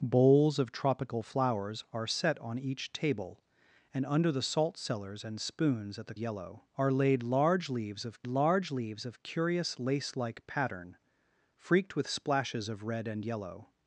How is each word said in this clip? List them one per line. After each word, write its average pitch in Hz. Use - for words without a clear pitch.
Bowls 135
of 127
tropical 127
flowers 110
are 113
set -
on 117
each 131
table, 101
and 131
under 156
the 131
salt 156
cellars 101
and 110
spoons 113
at 110
the 110
yellow 104
are 135
laid 135
large 147
leaves 104
of 113
large 156
leaves 110
of 120
curious 170
lace 135
like 117
pattern, 92
freaked -
with 139
splashes 123
of 104
red 113
and 107
yellow. 104